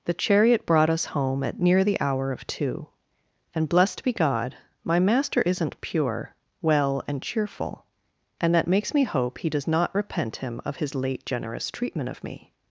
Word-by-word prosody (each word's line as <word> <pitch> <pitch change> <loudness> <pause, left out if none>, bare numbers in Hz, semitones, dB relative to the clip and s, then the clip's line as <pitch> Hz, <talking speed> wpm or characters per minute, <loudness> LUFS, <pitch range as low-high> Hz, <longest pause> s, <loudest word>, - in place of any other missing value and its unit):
The 175 - 0
chariot 210 +6 +4
brought 155 -1 +5
us 165 0 +1
home 135 -1 -1
at - - -4
near 180 +2 +5
the 200 0 +1
hour 135 -1 0
of 130 - -8
two; - - -4 0.7
and, 160 -2 -1
blessed 180 +3 +3
be 255 - +1
God, 135 - 0 0.3
my 170 +1 +2
master 230 +10 +3
isn't 175 -3 -1
pure 125 -8 -2 0.3
well, 145 -3 +2
and 140 -2 -3
cheerful; 215 +3 -4 0.5
and 170 0 +2
that 165 - +3
makes 195 - +1
me 290 -2 +5
hope 125 - -2
he 165 - -1
does 145 -3 -3
not 165 +3 +1
repent 200 - -2
him 120 -3 -6
of - - -5
his 150 -4 -4
late 130 -1 -3
generous 115 -3 -4
treatment - - -4
of - - -11
me. - - -11
160 Hz, 185 wpm, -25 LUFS, 135-185 Hz, 0.7 s, brought